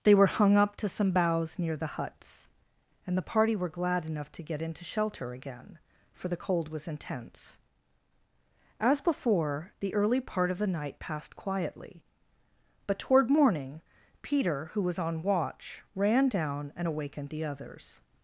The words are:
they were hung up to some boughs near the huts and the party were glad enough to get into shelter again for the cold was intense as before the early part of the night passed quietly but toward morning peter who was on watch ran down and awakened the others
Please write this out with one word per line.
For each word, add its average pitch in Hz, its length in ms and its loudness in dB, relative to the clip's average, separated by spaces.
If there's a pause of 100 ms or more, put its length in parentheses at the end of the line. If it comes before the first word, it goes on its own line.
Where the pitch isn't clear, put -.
they 208 120 8
were 196 120 8
hung 202 300 6
up 202 200 4
to 202 120 -4
some 196 220 0
boughs 170 480 0
near 160 180 -2
the 151 180 -6
huts - 520 -10 (580)
and 180 100 -2
the 180 120 -4
party 220 280 2
were 180 140 -4
glad 180 360 -4
enough 151 280 -6
to 165 100 -14
get 147 180 -6
into 160 220 -8
shelter 208 480 -4
again 127 460 -12 (360)
for - 140 -10
the 170 100 -2
cold 170 320 -2
was 151 180 -8
intense - 720 -10 (1200)
as 277 200 4
before 165 800 0
the 196 140 -4
early 214 260 2
part 185 300 0
of 180 80 -2
the 202 100 -2
night 156 300 -4
passed - 380 -8
quietly - 680 -6 (840)
but 196 100 0
toward 262 320 4
morning 165 540 2 (400)
peter 170 500 0
who 214 80 0
was 180 160 0
on 165 240 -2
watch 170 600 -2 (100)
ran 226 360 4
down 147 460 -2
and 175 120 -4
awakened 147 420 -4
the 156 160 -6
others - 560 -10 (240)